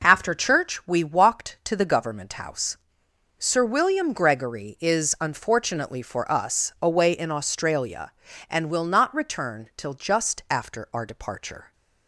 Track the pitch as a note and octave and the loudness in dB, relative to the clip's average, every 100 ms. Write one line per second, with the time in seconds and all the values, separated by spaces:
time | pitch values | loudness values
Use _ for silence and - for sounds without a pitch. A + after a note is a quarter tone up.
0 | F3 F#3 - D#3+ - D4 F4+ - - F3 | 8 6 4 -2 4 4 2 -8 0 0
1 | D#3 E3+ G#3 A3+ - - - G#3 F#3 C3 | 2 6 6 6 -16 -12 -6 -2 2 2
2 | A2+ G#2+ F#2+ - - - - - _ _ | 0 -10 -12 -12 -12 -6 -6 -8 _ _
3 | _ _ _ _ - B3+ A#3+ C4+ F4+ F#4+ | _ _ _ _ 0 2 2 2 2 2
4 | E4+ G#3 E3 C3+ B2+ A#2 G#2 - E3 E3 | -2 2 2 2 -2 -8 -12 -4 0 0
5 | D3+ - D#3+ D3 - A#3 - D#3+ C#3 B2+ | 0 -2 -4 -6 0 0 2 -4 -4 -8
6 | A#2 B2 - C#3+ G#2 - - _ F3 E3 | -6 -4 0 -2 -2 -4 -4 _ 0 4
7 | E3+ F3 E3 D3 - - D#3+ D3+ A#2+ E2 | 4 2 -4 -4 -4 -2 0 0 -2 -8
8 | C#2+ _ - - - E3 D#3+ E3 E3+ G3 | -14 _ -20 -20 -4 -4 -2 -2 2 2
9 | A#3+ D4 - - C3 A2 A2+ - D3 C3 | 2 -2 -6 -6 -6 -8 -14 -10 -10 -8
10 | - G#3+ - - - C3+ - A2+ - A#2 | 0 0 0 -6 -2 -4 -4 -12 -8 -8
11 | A2 A2 - F#2+ - - - _ _ _ | -8 -8 -10 -8 -12 -16 -20 _ _ _